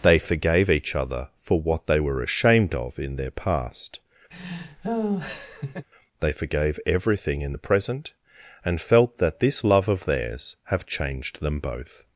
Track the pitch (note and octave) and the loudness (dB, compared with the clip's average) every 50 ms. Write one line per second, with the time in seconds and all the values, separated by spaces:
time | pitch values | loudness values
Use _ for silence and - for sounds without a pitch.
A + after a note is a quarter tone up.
0 | - F2+ E2+ D#2+ - - F2 D#2 - E2+ E2 F2+ G2 G2 E2 D2 - - - D2 | 8 6 6 6 4 0 -4 0 2 2 4 4 4 4 2 0 0 -4 -4 -4
1 | C2+ B1+ B1+ B1 C2+ - _ _ _ - G2 E2 D#2 D#2+ D#2+ D#2 _ - D2+ D2+ | -4 -2 -6 -8 -8 -10 _ _ _ 0 0 0 2 0 -2 -2 _ 0 2 2
2 | D2+ C#2+ C#2 C2 A#1+ - - - - A#2 A#2 A2+ G#2 D#2+ - B1+ A#1+ B1+ - - | 2 0 -2 -4 -4 -4 -4 2 4 6 6 6 4 2 -2 -6 -6 -8 -8 -8
3 | C#2+ C#2 C2+ C2+ C2+ C2+ - - - G2+ E2+ C#2+ B1 A#1 - - - - - - | -8 -6 -6 -6 -6 -6 -8 -6 -2 -2 0 0 -2 -6 -10 -14 -14 -14 -16 -20
4 | _ _ _ _ _ _ F3 F3+ F3+ F3+ F3 E3+ F3 - - - - G#3+ A#3 A3+ | _ _ _ _ _ _ -20 -16 -12 -12 -10 -12 -12 -16 -20 -10 -6 -4 -2 -2
5 | G#3+ G#3 G3+ F3+ - - - - - - - - - C#3 - - - _ _ - | 0 0 -2 -2 -4 -8 -12 -12 -14 -18 -12 -10 -10 -10 -10 -12 -14 _ _ -20
6 | _ _ _ _ - D#2 D2+ - D#2+ D2 - D2 D2+ D2+ D2+ - - - E2+ F2+ | _ _ _ _ -2 -2 -2 -2 -4 -2 0 0 0 0 -2 -2 -2 0 0 0
7 | - A2+ G#2 G2 - D#2+ C#2+ D2 D2 C#2 C#2 - - - G2+ G2 - - B2 C#3 | 2 0 0 0 0 -4 -4 -2 -4 -6 -6 -8 0 0 0 0 2 -2 -6 -8
8 | D#3 - _ _ _ _ _ - - - - _ _ F2+ F2 E2 - - A#2 A#2 | -8 -14 _ _ _ _ _ -20 -20 -20 -20 _ _ -2 -2 -2 2 6 6 6
9 | B2 B2 _ - F2+ E2 - - C3 B2+ - - - G#2 G2 G2 F#2+ G#2+ G2+ F2+ | 6 4 _ 0 0 0 0 0 0 0 0 2 4 4 4 4 4 2 -2 -2
10 | - - C#2+ B1+ A#1 A#1 A1+ B1+ - - - _ _ - G2 F2+ - - - - | 0 -2 -2 -2 -2 -6 -6 -8 -10 -12 -12 _ _ -4 -4 -4 -4 -6 -6 -4
11 | D2+ C#2 C2+ C2 C2 - - - D#2 D2+ D2+ D2 C#2 C#2 A#1+ B1 C#2 - - - | -4 -4 -4 -6 -8 -8 -8 -4 -2 -2 -2 -2 -4 -6 -8 -8 -12 -14 -18 -20
12 | - _ _ | -20 _ _